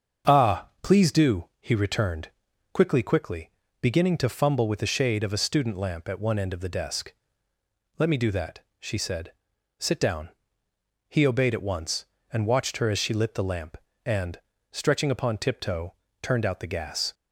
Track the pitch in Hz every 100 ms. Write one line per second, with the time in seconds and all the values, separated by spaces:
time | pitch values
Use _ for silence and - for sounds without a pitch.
0 | _ _ - 143 117 87 - _ - 196
1 | 170 - 147 92 - _ - 113 101 -
2 | 98 82 - _ _ _ _ - 185 139
3 | - 156 - 85 - _ _ _ 123 160
4 | 180 170 123 - 143 135 110 107 104 -
5 | 131 107 104 104 - 156 117 92 98 82
6 | - 95 110 107 95 90 92 92 73 -
7 | - _ _ _ _ _ _ _ _ -
8 | 160 143 117 95 80 - _ _ - 107
9 | - 85 85 _ _ _ _ _ - 165
10 | 117 80 80 _ _ _ _ _ _ _
11 | _ - 139 120 127 110 98 87 80 -
12 | - _ _ 113 104 127 - - 113 101
13 | - 110 110 - 95 87 80 - _ _
14 | - 104 87 87 _ _ _ - - 143
15 | 147 123 123 107 - - - 85 87 _
16 | _ _ - 123 107 92 85 87 78 -
17 | - _ _